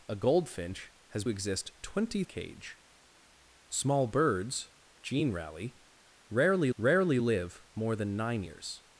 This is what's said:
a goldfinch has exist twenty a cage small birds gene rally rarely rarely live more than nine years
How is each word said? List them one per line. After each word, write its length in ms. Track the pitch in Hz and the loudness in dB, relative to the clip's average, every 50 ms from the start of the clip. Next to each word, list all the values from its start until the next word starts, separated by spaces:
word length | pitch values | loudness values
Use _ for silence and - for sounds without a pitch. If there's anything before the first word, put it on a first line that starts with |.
| - | -6
a 80 | - 110 | -6 -6
goldfinch 760 | 101 101 123 151 180 165 - - - 85 87 98 - - - - - - - | 0 2 4 4 4 2 0 -8 -8 -8 -6 -8 -10 -12 -16 -20 -20 -20 -8
has 140 | - 110 104 | -4 0 0
exist 440 | 120 107 98 98 104 95 - - - - - | 0 0 0 -2 -2 -2 -2 -4 -8 -14 -14
twenty 420 | - - - 196 226 226 - 202 | -14 -4 -2 -2 0 0 0 -2
a 40 | 180 | -2
cage 520 | - - - - - - - - - - - - - - - - - - - - - - - - - - - - - | -2 -4 -10 -10 -10 -12 -14 -16 -16 -18 -18 -20 -20 -20 -20 -20 -20 -20 -20 -20 -20 -20 -20 -20 -20 -20 -20 -14 -6
small 380 | - - - 135 139 139 131 | -6 -2 0 2 2 2 2
birds 640 | 113 110 135 160 147 104 92 95 120 131 - - - - - - - - - | 2 2 2 4 4 2 0 -2 -4 -6 -8 -10 -10 -18 -20 -20 -20 -20 -16
gene 300 | - - 120 139 156 135 | -10 -4 -2 0 0 0
rally 500 | 95 85 80 78 78 82 98 123 - - - - - - - - - - - - | -2 -4 -6 -10 -10 -10 -10 -10 -12 -14 -20 -20 -20 -20 -20 -20 -20 -20 -14 -4
rarely 420 | 104 117 147 185 196 185 160 127 123 | 0 2 4 4 4 4 4 2 2
rarely 420 | - 104 127 170 185 190 175 139 123 | 4 4 6 6 6 6 4 4 4
live 480 | 117 120 113 92 87 90 - - - - - | 4 4 2 2 0 -4 -10 -16 -20 -10 -6
more 220 | 107 110 113 113 | -4 -2 -2 0
than 200 | 107 104 101 101 | 0 -2 -2 0
nine 280 | 104 110 117 120 110 | -2 -2 -2 -2 -2
years 420 | 92 82 76 - - - - - - - - | -4 -6 -10 -12 -12 -12 -12 -14 -16 -20 -20